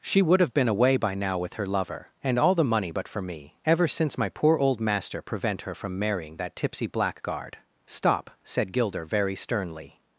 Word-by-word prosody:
She 195 Hz, -, +4 dB
would 185 Hz, +1 st, +5 dB
have 180 Hz, -, +3 dB
been 135 Hz, -4 st, +3 dB
away 125 Hz, +5 st, +4 dB
by 115 Hz, -6 st, -1 dB
now 95 Hz, -1 st, -2 dB
with 90 Hz, 0 st, -4 dB
her 105 Hz, -, -3 dB
lover 95 Hz, -1 st, -3 dB, 0.2 s
and 130 Hz, -3 st, +1 dB
all 185 Hz, +10 st, +5 dB
the 165 Hz, -, +4 dB
money 110 Hz, -, +1 dB
but -, -, -5 dB
for 105 Hz, -, -6 dB
me. 80 Hz, -5 st, -10 dB
Ever 165 Hz, +2 st, +5 dB
since 155 Hz, -3 st, +1 dB
my -, -, 0 dB
poor 155 Hz, +1 st, +4 dB
old 135 Hz, -4 st, +2 dB
master 105 Hz, -3 st, -1 dB
prevent -, -, -3 dB
her -, -, -7 dB
from 95 Hz, -1 st, -7 dB
marrying 90 Hz, -7 st, -2 dB
that -, -, -6 dB
tipsy -, -, 0 dB
blackguard" -, -, -4 dB, 0.3 s
"Stop," -, -, +1 dB
said 95 Hz, -, -1 dB
Gilder 110 Hz, -9 st, -1 dB
very 95 Hz, +2 st, 0 dB
sternly. 90 Hz, -8 st, -4 dB
105 Hz, 205 wpm, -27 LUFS, 95-135 Hz, 0.3 s, would